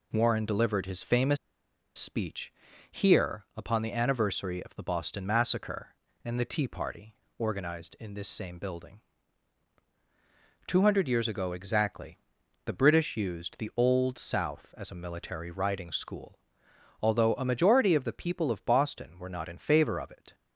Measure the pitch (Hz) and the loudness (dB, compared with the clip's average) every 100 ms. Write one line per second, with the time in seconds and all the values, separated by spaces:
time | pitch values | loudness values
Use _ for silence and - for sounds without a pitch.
0 | _ 110 117 110 107 104 113 107 92 92 | _ 2 2 2 0 2 2 0 -2 -6
1 | - 123 135 143 _ _ _ _ _ - | 0 2 2 0 _ _ _ _ _ -6
2 | - 113 87 - - _ - - - - | -4 -2 -4 -8 -14 _ -20 -20 -18 0
3 | 196 147 78 107 _ - - 110 110 101 | 6 6 4 -4 _ -12 -2 -2 0 0
4 | 123 127 104 - 95 90 - - 90 87 | 0 2 0 0 -4 -6 -8 -8 -4 -2
5 | 82 101 95 113 120 110 - - - _ | -2 -6 0 2 2 -2 -4 -10 -12 _
6 | _ _ 117 120 123 - 143 90 69 - | _ _ -6 -4 -2 -2 -2 -2 -6 -6
7 | 110 _ _ _ 110 98 87 85 85 - | -16 _ _ _ -2 -2 -6 -6 -8 -10
8 | 110 101 98 - 92 87 98 85 76 107 | -10 -6 -4 -4 -6 -6 -6 -6 -10 -20
9 | _ _ _ _ _ _ _ _ _ _ | _ _ _ _ _ _ _ _ _ _
10 | _ _ _ _ _ _ - 180 208 196 | _ _ _ _ _ _ 0 4 4 4
11 | 147 120 113 101 92 90 92 107 104 - | 2 0 0 -2 -4 -4 0 0 0 -4
12 | 71 - _ _ _ _ - 92 139 160 | -14 -16 _ _ _ _ -8 4 6 6
13 | 151 - 95 87 87 - 107 - 123 127 | 0 -2 -2 -4 -8 -8 -4 2 4 4
14 | 127 127 - 104 82 73 - - 104 90 | 0 -2 -2 0 -2 -6 -16 -8 -8 -6
15 | 87 85 - 85 85 90 98 98 90 - | -6 -6 -6 -8 -6 -2 0 -2 -6 -8
16 | - - - - _ _ _ _ - _ | -6 -10 -10 -20 _ _ _ _ -20 _
17 | 110 110 113 113 127 123 180 262 214 156 | 0 4 2 2 -2 4 6 6 6 2
18 | 127 - 175 - 151 107 - 123 147 - | 0 -6 -6 -2 -2 -2 2 2 2 -4
19 | - 87 92 87 82 87 - 156 135 85 | -10 -10 -8 -6 -8 -8 2 4 4 -2
20 | 67 - - _ _ | -6 -14 -20 _ _